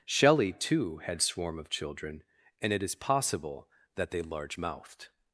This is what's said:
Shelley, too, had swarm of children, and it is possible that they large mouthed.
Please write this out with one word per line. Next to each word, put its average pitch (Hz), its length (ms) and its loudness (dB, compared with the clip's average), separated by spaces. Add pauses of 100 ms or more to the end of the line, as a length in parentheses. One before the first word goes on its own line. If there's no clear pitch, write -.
Shelley, 139 460 6
too, 95 460 0
had 85 240 -4
swarm 85 380 -2
of 78 100 -12
children, 76 540 -8 (380)
and 104 120 2
it 98 100 0
is 92 120 -4
possible 78 720 0 (280)
that 92 160 -2
they 87 100 -2
large 80 380 -6
mouthed. - 520 -8 (240)